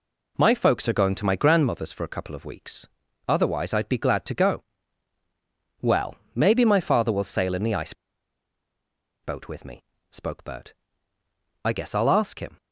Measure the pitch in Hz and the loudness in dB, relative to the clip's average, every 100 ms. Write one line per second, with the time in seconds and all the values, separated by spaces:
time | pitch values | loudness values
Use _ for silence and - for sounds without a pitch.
0 | _ _ _ - 156 - 160 127 - 110 | _ _ _ 2 2 4 2 2 0 2
1 | 95 98 101 95 147 165 135 82 80 - | 2 2 0 2 4 4 2 0 -6 -6
2 | 82 - - 73 78 60 - - - _ | -6 -6 -8 -10 -10 -12 -12 -12 -14 _
3 | _ _ - 160 156 76 85 107 107 123 | _ _ -4 0 0 0 -2 -2 0 -2
4 | 131 101 - 120 190 95 _ _ _ _ | 0 0 -2 0 0 0 _ _ _ _
5 | _ _ _ _ _ _ _ _ 120 92 | _ _ _ _ _ _ _ _ 0 0
6 | 52 - _ 117 160 226 233 202 - 127 | 0 -10 _ 2 2 4 4 4 4 2
7 | 113 101 101 - 92 92 113 95 - - | 2 0 0 0 0 0 0 -2 -4 -10
8 | _ _ _ _ _ _ _ _ _ _ | _ _ _ _ _ _ _ _ _ _
9 | _ _ - 71 - 78 69 60 _ _ | _ _ -10 -8 -10 -12 -12 -16 _ _
10 | _ - 82 73 - 62 - _ _ _ | _ -8 -8 -8 -10 -12 -14 _ _ _
11 | _ _ _ _ _ _ 113 110 82 104 | _ _ _ _ _ _ -4 -4 -4 0
12 | 120 185 214 - - - _ | 2 2 0 -8 -12 -14 _